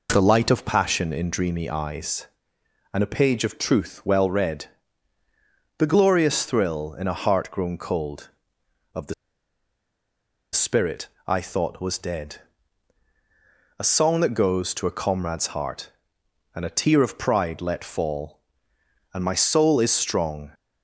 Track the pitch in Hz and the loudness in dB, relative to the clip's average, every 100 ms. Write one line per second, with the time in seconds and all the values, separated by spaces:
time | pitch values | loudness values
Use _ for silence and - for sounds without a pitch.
0 | - 101 95 113 117 127 - 107 87 - | 4 4 6 6 4 0 2 0 2 -2
1 | 85 73 87 90 90 85 78 76 76 76 | -2 -2 -4 -2 -2 -2 -4 -4 -4 -6
2 | - - - _ _ _ _ _ _ 98 | -6 -8 -10 _ _ _ _ _ _ -2
3 | 101 - 139 117 110 - - 131 - - | -2 2 2 2 -2 -4 2 2 0 -8
4 | - 98 95 98 90 76 - _ _ _ | 0 2 4 2 0 -4 -12 _ _ _
5 | _ _ _ _ _ _ _ _ 151 196 | _ _ _ _ _ _ _ _ 2 4
6 | 196 180 156 - - 120 92 80 76 - | 6 4 2 0 0 0 0 -2 -6 -4
7 | 95 87 - 95 - - 90 87 - 87 | -4 0 2 2 0 -4 -4 -4 -4 -2
8 | 76 71 - _ _ _ _ _ _ - | -2 -10 -18 _ _ _ _ _ _ -12
9 | 73 80 _ _ _ _ _ _ _ _ | -8 -12 _ _ _ _ _ _ _ _
10 | _ _ _ _ _ - - 120 87 - | _ _ _ _ _ -4 0 0 0 -6
11 | - _ - 95 - 95 85 - 92 - | -14 _ -4 -4 -2 -2 -2 -4 -6 -4
12 | 90 85 73 - _ _ _ _ _ _ | -6 -8 -8 -16 _ _ _ _ _ _
13 | _ _ _ _ _ _ _ _ - - | _ _ _ _ _ _ _ _ -2 2
14 | 160 165 165 113 95 92 90 - 90 - | 4 4 2 2 2 2 -2 -4 -4 -2
15 | - 95 87 82 - 76 69 64 - _ | -2 -2 -2 -4 -6 -4 -6 -8 -16 _
16 | _ _ _ _ _ 87 85 - 156 151 | _ _ _ _ _ -8 -6 -2 4 4
17 | 123 - - 107 85 80 87 82 - - | 4 0 0 2 0 -4 -4 -6 -6 -4
18 | 80 73 78 _ _ _ _ _ _ _ | -4 -4 -8 _ _ _ _ _ _ _
19 | _ 92 90 92 - 156 156 143 117 - | _ -6 -2 -2 0 4 4 4 2 0
20 | - 98 82 76 73 _ _ _ | -2 -2 -2 -6 -14 _ _ _